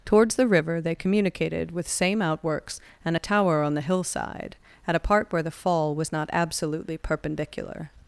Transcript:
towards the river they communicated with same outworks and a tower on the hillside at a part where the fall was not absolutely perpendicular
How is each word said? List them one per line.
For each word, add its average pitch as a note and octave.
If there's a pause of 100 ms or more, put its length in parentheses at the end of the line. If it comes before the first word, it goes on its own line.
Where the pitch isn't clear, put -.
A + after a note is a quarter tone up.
towards A3
the B3+
river E3
they E3
communicated E3+
with E3+
same G3
outworks D#3 (260)
and E3
a E3+
tower F#3
on D3
the D3
hillside - (320)
at E3+
a E3
part G#3
where E3
the D#3+
fall D#3
was D#3
not D#3
absolutely D#3+
perpendicular - (180)